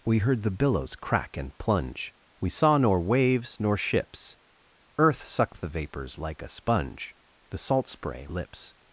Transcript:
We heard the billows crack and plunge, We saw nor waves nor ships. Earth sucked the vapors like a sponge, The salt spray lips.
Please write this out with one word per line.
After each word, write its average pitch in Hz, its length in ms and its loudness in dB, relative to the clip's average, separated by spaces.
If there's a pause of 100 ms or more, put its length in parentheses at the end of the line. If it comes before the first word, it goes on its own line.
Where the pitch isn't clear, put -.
We 113 140 2
heard 113 240 2
the 107 80 0
billows 95 460 0
crack - 420 -4
and 67 220 -8
plunge, 80 560 -2 (240)
We 95 100 0
saw 151 300 4
nor 104 200 6
waves 120 600 2
nor 104 180 2
ships. - 580 -2 (640)
Earth 156 260 4
sucked - 380 -2
the 85 60 -6
vapors 73 500 -6
like 78 240 -8
a - 60 -12
sponge, - 680 -2 (360)
The - 80 -8
salt - 280 0
spray 65 420 -10
lips. - 440 -8 (200)